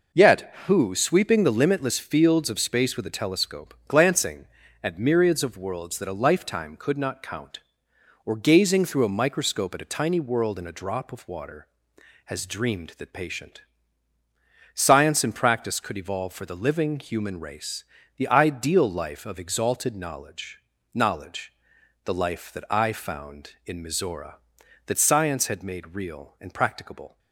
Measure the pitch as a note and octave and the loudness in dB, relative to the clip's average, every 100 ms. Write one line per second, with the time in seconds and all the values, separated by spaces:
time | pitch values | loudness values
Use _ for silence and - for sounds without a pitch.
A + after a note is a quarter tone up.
0 | _ D3+ G3 G#2 - - - G3 G#2+ F#2 | _ 8 8 8 0 -12 2 4 4 0
1 | - F3+ G#3 A3+ E3+ A2 D3+ G3 C3 - | 2 2 4 4 4 4 2 2 -2 -4
2 | - D3+ E3 D#3+ D3 G#2+ - A#2+ B2+ - | 0 4 6 4 0 -6 -2 0 0 -2
3 | F2+ - G2+ F#2 - D2 D2+ - _ C#3+ | -8 -6 -6 -4 -6 -8 -16 -20 _ 6
4 | F3+ F3 F2+ D2 - _ _ _ G2+ E2+ | 6 4 -2 -6 -20 _ _ _ -8 -2
5 | B2 E3+ F3+ D#3 C3 F#2+ F#2+ F2+ E2+ - | 2 4 4 2 -4 -6 -8 -8 -8 -8
6 | F#2+ G2 C3 F#3 - F2 D#2 D2+ - C#3+ | -8 0 2 2 -2 -8 -8 -8 -6 -2
7 | C3+ - - E2 C#2+ - _ _ _ _ | -4 -6 -12 -12 -12 -20 _ _ _ _
8 | _ _ - A2 C#3 E3 G3+ F#3+ F3 C#3 | _ _ -6 -2 6 6 6 2 0 0
9 | A2 G2+ C3+ D#3 C#3 - F#2 - - - | 0 2 -2 -2 -4 -4 -6 -8 -10 -4
10 | D#3 F3 C3 A#2+ A2+ F#2 F2 E2 F#2 A#2 | -2 -2 -2 -2 -2 -4 -10 -10 -8 -8
11 | - B2+ - F2 D2 D2+ _ _ _ _ | -8 -16 -12 -12 -12 -16 _ _ _ _
12 | - _ - G#2 F2+ G2 A#2+ G2 D2+ - | -20 _ -10 -10 -8 -4 -2 -2 -8 -14
13 | E2 - F2 - - - _ _ _ _ | -16 -10 -10 -10 -14 -20 _ _ _ _
14 | _ _ _ _ _ _ _ - - C#3 | _ _ _ _ _ _ _ -2 6 6
15 | D3+ D3 A#2 - B2 A#2 G#2 - - G2+ | 6 2 -2 0 2 2 -4 -8 -8 -10
16 | F2 F#2+ F#2 - F#2+ F2+ A#2+ D#3 D3+ D3 | -4 -4 -4 -8 -12 -2 -2 0 -2 -4
17 | - A2+ G#2 F2+ D#2 D2 - - _ _ | -6 -6 -6 -8 -12 -12 -12 -12 _ _
18 | _ - B2+ B2+ D#3 C3+ C3+ F#3 B2 F2 | _ -8 2 4 4 0 2 2 2 0
19 | D#2+ D2 G#2+ F#2+ F2 - A#2 B2+ B2+ G#2 | -6 -8 -12 -12 -8 -2 -2 -2 -6 -6
20 | F2 C#2+ D2 - - - _ _ _ A#2 | -10 -12 -14 -16 -16 -18 _ _ _ 0
21 | A2 D#2+ D2+ - - _ _ _ _ _ | 0 0 -10 -16 -18 _ _ _ _ _
22 | - F2+ F2 E2+ - - - G#2 A2+ G#2+ | -6 -2 -2 -4 -10 -14 -2 0 0 -2
23 | - D2+ D2 C#2+ - _ - F2 E2 D#2 | -8 -10 -12 -18 -20 _ -12 -10 -8 -6
24 | F#2+ D#2+ D2 - _ _ _ _ - - | -6 -8 -12 -20 _ _ _ _ -6 0
25 | - D3+ D#3 C3 - G2 G2 F2+ D#2+ F#2 | 4 4 2 -2 -4 -4 -8 -10 -10 -8
26 | F#2 D2+ C2+ _ F#2+ - B2 - - - | -8 -10 -16 _ -16 -2 -2 -2 -18 -16
27 | D#2 _ _ | -18 _ _